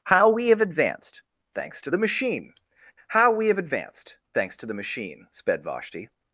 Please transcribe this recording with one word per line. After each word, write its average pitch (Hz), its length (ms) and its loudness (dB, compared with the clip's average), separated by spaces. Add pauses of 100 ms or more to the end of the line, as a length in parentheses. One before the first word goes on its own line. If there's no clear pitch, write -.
How 196 240 6
we 233 180 2
have 220 140 6
advanced, 151 600 -2 (320)
thanks - 280 -10
to 139 100 -6
the 156 80 0
Machine!' 208 560 -4 (560)
'How 233 220 4
we 220 160 0
have 202 100 2
advanced, 143 600 -8 (120)
thanks 98 260 -2
to 120 100 -14
the 107 80 -6
Machine!' 101 560 -10
sped 80 320 -2
Vashti. 80 460 -10 (240)